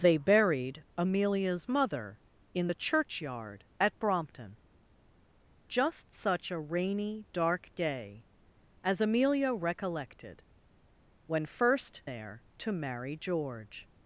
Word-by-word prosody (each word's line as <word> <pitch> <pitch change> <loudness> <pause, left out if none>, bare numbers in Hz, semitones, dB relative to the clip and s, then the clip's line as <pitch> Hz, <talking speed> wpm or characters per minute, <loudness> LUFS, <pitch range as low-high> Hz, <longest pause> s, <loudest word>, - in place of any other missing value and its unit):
They 175 -2 +8
buried 155 -6 +4
Amelia's 190 +1 +1
mother 145 - 0 0.3
in 175 -1 0
the 175 -1 -3
churchyard 125 - -1 0.2
at 205 +1 +4
Brompton, 155 - -2 1.1
just 275 +7 0
such 185 -3 -1
a 175 - -3
rainy, 200 +7 -2
dark 170 +1 0
day 120 - -4 0.6
as 190 +2 +2
Amelia 260 +5 +4
recollected 170 - -5 0.8
when 160 -1 0
first 245 - +2
there 115 -4 -11
to 225 - -3
marry 140 - -4
George. 140 - -5
175 Hz, 100 wpm, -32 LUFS, 135-205 Hz, 1.1 s, They